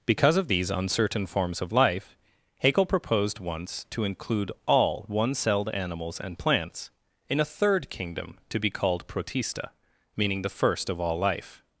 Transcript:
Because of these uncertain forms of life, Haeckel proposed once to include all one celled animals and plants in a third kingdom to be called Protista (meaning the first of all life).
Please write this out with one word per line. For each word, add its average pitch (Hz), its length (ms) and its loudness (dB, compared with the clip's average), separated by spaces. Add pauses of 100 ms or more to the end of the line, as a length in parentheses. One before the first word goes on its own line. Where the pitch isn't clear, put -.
Because 143 300 4
of 180 120 2
these 92 240 2
uncertain 95 560 0
forms 87 340 -2
of 90 100 -4
life, 107 440 2 (420)
Haeckel 160 300 4
proposed 107 520 0
once 87 520 -6
to 113 120 -2
include 101 480 -2 (160)
all 101 400 2
one 107 280 0
celled 104 340 0
animals 85 500 -4
and 90 200 -8
plants 95 500 -2 (400)
in 139 100 0
a 151 60 2
third 196 440 0
kingdom 85 500 -8 (100)
to 110 100 -2
be 104 100 0
called 90 380 0
Protista - 600 -6 (480)
(meaning 98 240 0
the 95 80 -2
first - 400 0
of 87 100 -4
all 85 180 0
life). - 460 -2 (160)